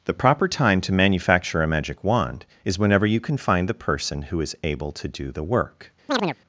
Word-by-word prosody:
The - - -2
proper 145 +8 +4
time 100 - +3
to 95 - -4
manufacture 95 -3 +3
a 80 - +1
Magic 80 -3 -3
Wand - - 0 0.2
is 95 0 -2
whenever 100 -1 +4
you 110 +2 +2
can 145 +4 -3
find 90 -7 +1
the - - -2
person 70 0 -3
who 80 +3 -4
is 75 - -5
able 75 0 -4
to - - -9
do 70 -1 -9
the 75 - -8
work. - - -3
90 Hz, 205 wpm, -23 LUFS, 75-105 Hz, 0.2 s, proper